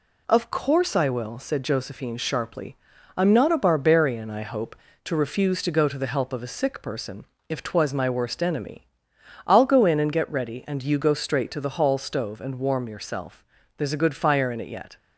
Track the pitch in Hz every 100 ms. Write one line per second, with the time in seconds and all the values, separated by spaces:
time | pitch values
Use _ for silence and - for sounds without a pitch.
0 | _ _ - 233 - - - 320 349 190
1 | 143 123 110 123 - 147 127 135 - 131
2 | 123 117 - 131 117 - 101 - _ _
3 | - - 190 220 302 320 196 156 139 165
4 | 147 117 110 107 104 117 113 - _ _
5 | - 160 143 - 190 185 - 156 147 139
6 | 127 135 127 123 123 - 269 - - 113
7 | - 98 - _ _ 156 - 175 147 135
8 | 131 123 120 - 175 147 98 - _ _
9 | _ _ - - - 202 262 269 196 151
10 | 151 160 - 139 117 123 - 143 127 147
11 | 151 147 - 143 117 151 135 151 147 135
12 | - 143 107 107 135 127 135 131 120 104
13 | - 104 85 - _ _ _ _ 147 143
14 | 160 139 156 143 127 117 82 104 - -
15 | _